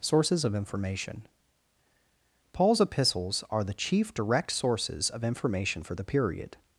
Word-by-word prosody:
Sources 155 +2 +3
of 115 -4 0
information. 100 +1 -5 1.3
Paul's 210 +5 +5
epistles 120 - +2
are 110 0 0
the 100 0 -6
chief 210 - 0
direct 115 +3 0
sources 120 -5 0
of 110 +2 -10
information 100 -7 -2
for - - -9
the 95 - -8
period. 140 +5 -2
110 Hz, 135 wpm, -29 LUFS, 100-150 Hz, 1.3 s, Paul's